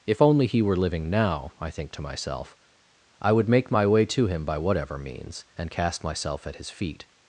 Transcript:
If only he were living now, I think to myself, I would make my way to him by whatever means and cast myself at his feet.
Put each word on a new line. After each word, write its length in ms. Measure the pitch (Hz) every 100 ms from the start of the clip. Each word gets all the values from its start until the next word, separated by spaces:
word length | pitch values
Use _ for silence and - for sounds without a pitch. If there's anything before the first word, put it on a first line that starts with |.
If 160 | - 107
only 260 | 147 151 120
he 140 | 120
were 140 | 104
living 340 | 90 90 82 80
now, 420 | 104 104 76 71 _
I 100 | 80
think 220 | - 71
to 80 | -
myself, 560 | 69 67 - 65 67 _ _ _ _ _ _ _
I 100 | 101
would 160 | 113 107
make 220 | 123 127
my 160 | 110
way 200 | 101 110 110
to 200 | - 110
him 180 | 85
by 120 | 78 78
whatever 400 | 87 90 69 71
means 480 | 67 64 - - - -
and 120 | 85
cast 340 | - 87 -
myself 440 | 82 76 76 71 73
at 80 | -
his 140 | -
feet. 360 | - 90 71 - _